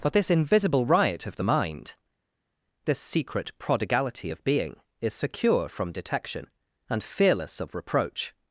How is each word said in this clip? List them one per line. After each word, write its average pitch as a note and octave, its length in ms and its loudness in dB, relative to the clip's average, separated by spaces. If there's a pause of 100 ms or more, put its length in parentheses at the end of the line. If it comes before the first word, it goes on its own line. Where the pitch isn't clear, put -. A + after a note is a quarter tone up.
But - 140 0
this G#3 180 4
invisible D#3+ 540 4
riot C3 420 2
of G2 80 -8
the G2+ 80 -4
mind, G2 540 -2 (880)
this D3 140 0
secret - 600 -2
prodigality A#2 720 -2
of - 160 -10
being, A2 320 0 (240)
is - 120 -2
secure C#3 540 0
from F2+ 240 -4
detection, - 560 -6 (420)
and A2 140 -2
fearless A#2+ 560 2
of E2 160 -6
reproach. - 580 -4 (180)